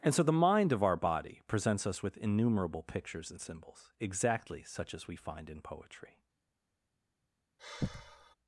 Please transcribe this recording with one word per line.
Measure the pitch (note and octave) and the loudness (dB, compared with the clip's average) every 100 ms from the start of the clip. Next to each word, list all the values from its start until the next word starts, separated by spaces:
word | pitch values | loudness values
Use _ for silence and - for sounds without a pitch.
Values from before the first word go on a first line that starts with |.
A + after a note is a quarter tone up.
and | D#3+ | 4
So | D3 | 4
the | D#3 | 4
mind | D#3+ F3 G#3 G3 | 6 6 6 4
of | A#2 | 4
our | G2 | 4
body | F#2 F2 D#2+ D#2 - - | 4 2 0 -4 -16 -2
presents | G#2+ A2+ G2+ | 0 2 0
us | G#2 F#2 | -2 -4
with | G2+ - | -6 -4
innumerable | A2 G#2 A#2 G#2+ F2+ D#2+ | 0 4 4 4 0 -4
pictures | - F#2+ - E2+ D#2+ | -6 -8 -6 -10 -10
and | - | -14
symbols, | - D#2+ - - - _ | -12 -12 -14 -20 -20 _
exactly | G#2+ F#2 A#2+ A2+ - D2 | -6 0 2 0 -4 -14
such | - - E2 | -10 -10 -8
as | - - | -10 -12
we | E2+ | -10
find | - D#2 D#2 | -10 -10 -12
in | D#2 | -14
poetry. | - - - - - _ _ _ _ _ _ _ _ _ _ _ _ _ _ _ - - - - - - - _ | -12 -14 -14 -18 -20 _ _ _ _ _ _ _ _ _ _ _ _ _ _ _ -16 -6 -6 -6 -16 -20 -20 _